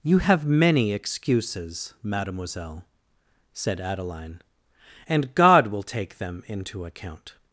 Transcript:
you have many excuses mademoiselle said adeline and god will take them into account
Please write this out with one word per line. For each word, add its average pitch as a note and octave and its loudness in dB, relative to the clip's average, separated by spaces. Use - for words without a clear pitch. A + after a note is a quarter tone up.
you E3+ 4
have F3+ 4
many D3 4
excuses G2+ -4
mademoiselle F#2 -8
said F#2 -4
adeline F2+ -8
and C#3+ -2
god F3 8
will G2+ -6
take - -8
them F2+ -8
into F#2+ -8
account E2 -14